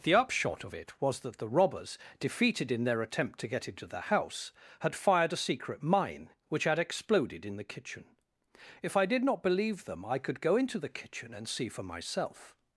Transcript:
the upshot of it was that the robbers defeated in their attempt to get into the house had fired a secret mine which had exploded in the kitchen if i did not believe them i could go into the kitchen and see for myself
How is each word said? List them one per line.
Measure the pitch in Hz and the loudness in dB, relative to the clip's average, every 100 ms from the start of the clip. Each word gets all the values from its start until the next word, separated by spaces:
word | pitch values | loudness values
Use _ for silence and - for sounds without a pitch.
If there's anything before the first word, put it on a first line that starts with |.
the | 151 | 6
upshot | 202 254 - 110 - | 4 4 0 0 -2
of | 104 | -8
it | 85 - - | -10 -12 -2
was | 139 - | 0 0
that | 127 101 | -8 -8
the | 110 | 0
robbers | 135 185 95 87 - - - | 4 4 2 -10 -14 -16 -6
defeated | - - 240 - 139 | -4 2 2 2 0
in | 117 | 2
their | 123 113 | 2 2
attempt | 113 - 127 - | 0 -2 -2 -4
to | 120 | -6
get | 117 - | -4 -6
into | 101 92 | -12 -10
the | 90 | -8
house | - 202 78 - - _ - - | 0 0 0 -8 -12 _ -20 -4
had | 160 - | -4 2
fired | - 180 165 | 4 6 4
a | 165 | 0
secret | - 135 - 113 | -2 -2 -4 -6
mine | 147 196 139 73 - _ _ | 2 2 2 -6 -14 _ _
which | 151 165 | -2 0
had | 156 | 0
exploded | 170 - - 208 117 82 104 | -2 -6 2 2 2 -6 -8
in | 101 | -10
the | |
kitchen | 101 - - - - _ _ _ _ - - - | -10 -12 -12 -14 -16 _ _ _ _ -20 -20 -8
if | - 202 | 0 2
i | 190 | 4
did | 254 | 4
not | 269 202 | 2 2
believe | 185 180 220 190 - | 2 2 0 -4 -8
them | 85 | -8
i | 98 139 | -2 -2
could | 143 131 | -2 -2
go | 160 214 | 2 4
into | 262 208 | 2 -2
the | 143 | -6
kitchen | - - - 113 | -10 -14 -14 -12
and | 104 110 | -10 -8
see | - 113 | -4 -4
for | - | -4
myself | 95 85 - - 156 - - _ _ | -8 -8 -6 -4 -4 -8 -20 _ _